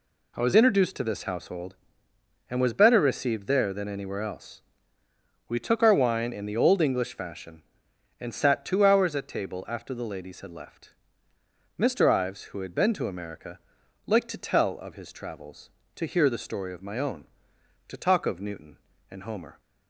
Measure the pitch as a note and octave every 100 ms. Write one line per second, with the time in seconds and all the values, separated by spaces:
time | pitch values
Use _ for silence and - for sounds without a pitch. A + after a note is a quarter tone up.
0 | _ _ _ - B2 F#3+ B3 G3 F#3 -
1 | A2+ G2+ - F2+ - F2+ F#2 - _ _
2 | _ _ _ _ _ B2+ B2+ A2+ G#3+ A#3
3 | C#3+ A#2 B2+ A2+ G2+ C3+ G#2 G2 G2+ G2+
4 | G2 G2 G#2+ E2 - - _ _ _ _
5 | _ _ _ _ _ A#2 - A3+ A3+ F3+
6 | B2 A2+ A#2+ G#2 G#2 G#2+ D3 F#3+ D3 B2+
7 | B2 - F2+ E2 - D#2+ _ _ _ _
8 | _ _ A#2+ - C#3+ C#3 - G3 G3 G3
9 | F3+ C#3+ - A2 F#2+ F#2 F#2+ A#2 - B2
10 | A#2 G2 F#2 F2+ F#2+ E2 C#2+ _ - _
11 | _ _ _ _ _ _ _ - A#3+ -
12 | D3+ G#2+ F#2 F#2+ - G2+ F#2+ F2 G#3 G3+
13 | A2+ F#2 E2 D#2+ F2 F2 _ _ _ _
14 | - A#3+ - - - E3+ G#2 F2 F#2 G2+
15 | F2 - F#2+ D#2 D2 - - _ _ -
16 | D#3+ F3+ D3 A#2 - G#2 F#2 F2+ G2 A2
17 | C#3 D#2+ - _ _ _ _ _ _ C3
18 | F3+ F#3 A#2+ F2 G#2 G2+ D2+ C#2 _ _
19 | _ F#2+ G#2 G#2 D2 - _ _